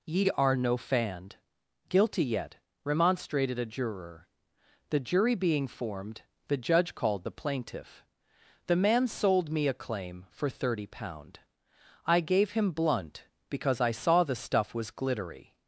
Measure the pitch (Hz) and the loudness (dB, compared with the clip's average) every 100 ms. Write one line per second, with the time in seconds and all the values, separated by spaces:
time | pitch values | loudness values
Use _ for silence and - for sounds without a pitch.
0 | - 170 190 - 135 131 123 123 - 123 | -2 0 2 2 2 4 2 0 0 0
1 | 113 90 95 - _ _ _ _ _ 180 | 0 -6 -12 -20 _ _ _ _ _ 2
2 | 220 - 135 107 73 - _ _ 143 151 | 2 0 0 -2 -4 -14 _ _ -4 2
3 | 175 180 - 143 131 123 117 117 120 98 | 2 2 -2 -2 0 -2 -4 -4 -4 -4
4 | 85 82 _ _ _ _ _ _ _ 147 | -12 -14 _ _ _ _ _ _ _ -4
5 | 123 180 233 214 175 151 135 - 117 98 | 0 2 2 2 2 2 -2 -4 -6 -4
6 | 101 110 _ _ - 139 120 165 175 - | -8 -10 _ _ -4 -4 2 2 2 -2
7 | 113 101 98 - 151 139 120 78 - - | 0 0 -4 -6 -4 -4 -6 -10 -12 -20
8 | _ _ _ _ _ _ - 175 202 240 | _ _ _ _ _ _ 0 2 4 4
9 | 254 - 202 185 160 156 143 127 - 107 | 2 0 2 2 2 0 0 -2 -4 -4
10 | 90 90 92 - 143 - 127 110 101 - | -4 -10 -16 -4 -4 0 -2 -2 -6 -8
11 | 101 78 76 - _ _ _ _ - _ | -8 -8 -14 -20 _ _ _ _ -20 _
12 | - 175 160 185 202 220 208 156 160 117 | 0 0 2 2 2 0 0 2 2 2
13 | 78 - - _ _ 139 143 123 120 113 | -2 -14 -20 _ _ -4 -2 2 0 0
14 | - 175 156 123 - 123 104 117 110 - | 2 4 4 -2 0 0 0 -6 -6 -6
15 | 131 117 87 67 - _ | -4 -2 -4 -10 -18 _